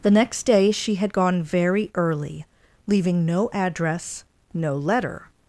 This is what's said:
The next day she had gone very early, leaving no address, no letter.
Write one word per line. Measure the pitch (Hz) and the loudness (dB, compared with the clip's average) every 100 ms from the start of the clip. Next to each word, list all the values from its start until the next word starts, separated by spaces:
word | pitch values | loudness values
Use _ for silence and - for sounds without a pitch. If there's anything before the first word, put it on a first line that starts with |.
The | 208 | 6
next | 208 240 - | 4 4 -2
day | - 208 202 | 2 4 4
she | 214 - | 0 -4
had | 196 202 | -2 -2
gone | 196 185 180 | 0 0 0
very | 156 180 175 196 214 | 0 0 2 0 -2
early, | - 165 151 147 151 156 _ _ _ - | -2 -2 -2 -6 -12 -16 _ _ _ 0
leaving | 202 180 175 | 0 2 0
no | 165 175 233 | 0 0 -2
address, | 202 185 165 165 170 - - _ _ _ | -2 -4 -2 -4 -4 -8 -16 _ _ _
no | 170 156 | -4 -2
letter. | 139 147 240 180 - - _ | -2 0 -2 -2 -10 -18 _